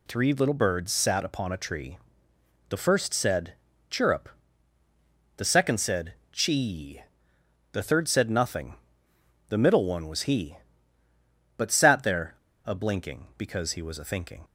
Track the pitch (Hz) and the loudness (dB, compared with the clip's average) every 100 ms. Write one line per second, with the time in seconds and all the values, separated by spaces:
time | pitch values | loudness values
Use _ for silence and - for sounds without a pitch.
0 | - 117 131 139 135 143 104 90 87 - | -6 0 0 2 0 4 2 2 -2 -2
1 | - 95 - - 92 90 - - 92 87 | 2 0 -2 -6 -4 -4 -6 -8 -8 -14
2 | - _ _ _ _ _ _ 98 - 190 | -20 _ _ _ _ _ _ -2 2 2
3 | - - 107 92 82 - _ _ _ - | 0 0 2 0 -2 -18 _ _ _ -2
4 | 240 82 - - _ _ _ _ _ _ | 0 0 -4 -20 _ _ _ _ _ _
5 | _ _ _ - 101 180 180 113 - 90 | _ _ _ -6 4 4 4 0 0 -2
6 | 82 - _ - - 143 120 82 71 - | -4 -14 _ -4 0 0 -2 -6 -12 -16
7 | - _ _ _ _ _ _ 107 - 156 | -20 _ _ _ _ _ _ -8 0 0
8 | 160 135 117 113 120 - 65 - _ _ | 2 0 2 2 0 -4 -10 -16 _ _
9 | _ _ _ _ _ 107 143 202 92 87 | _ _ _ _ _ 4 4 4 2 -2
10 | 78 80 - 135 73 - _ _ _ _ | -4 -6 -2 -2 -4 -14 _ _ _ _
11 | _ _ _ _ _ - 113 - 151 131 | _ _ _ _ _ -6 -2 6 8 6
12 | 107 90 82 - _ _ - 95 107 98 | 2 -2 -4 -12 _ _ -8 -4 -2 -2
13 | 85 64 - - 104 98 82 - 80 78 | -4 -12 -16 -10 -6 -4 -4 -6 -8 -10
14 | 73 98 87 - - | -6 -6 -6 -16 -20